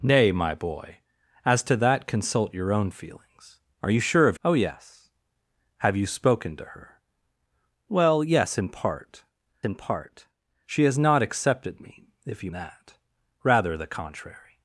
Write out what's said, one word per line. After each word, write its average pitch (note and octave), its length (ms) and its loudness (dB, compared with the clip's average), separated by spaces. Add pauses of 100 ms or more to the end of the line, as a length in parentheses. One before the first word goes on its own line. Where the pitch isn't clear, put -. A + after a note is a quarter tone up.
"Nay, C3 280 4
my E2+ 240 -2
boy; D2+ 420 -10 (480)
as B2 160 4
to C3 160 0
that B2+ 300 2
consult G#2+ 480 -2
your F#2 180 -2
own G#2 160 0
feelings. - 680 -18 (240)
Are G2 80 0
you A#2 80 4
sure D#3 280 4
of?" G2 180 0
"Oh F3 80 2
yes." - 560 -4 (680)
"Have G2+ 180 0
you G2+ 100 0
spoken G2+ 480 -2
to - 80 -16
her?" - 380 -20 (880)
"Well; E3 340 2
yes, D#3 340 0
in F#2+ 120 -2
part - 560 -8 (380)
in G2+ 120 -4
part. - 520 -10 (400)
She - 160 0
has C#3 160 2
not D3 240 4
accepted - 560 -2
me, - 300 -20 (160)
if - 180 -12
you F#2+ 80 -8
that. - 480 -14 (440)
Rather G2 360 2
the D#2+ 80 -8
contrary." - 760 -14